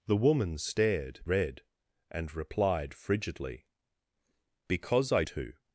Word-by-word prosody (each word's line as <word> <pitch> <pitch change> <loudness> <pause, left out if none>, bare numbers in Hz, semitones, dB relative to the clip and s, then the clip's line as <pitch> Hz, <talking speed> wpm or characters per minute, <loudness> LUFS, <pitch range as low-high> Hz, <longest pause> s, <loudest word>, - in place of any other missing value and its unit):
The 105 -3 +3
woman 120 - +4
stared, 105 -4 +1
red, - - 0 0.5
and 80 -2 -6
replied 80 -2 0
frigidly: 105 +1 -4 1.0
"Because 120 +9 +2
I - - +5
to." 60 -2 -8
95 Hz, 105 wpm, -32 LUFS, 80-110 Hz, 1.0 s, I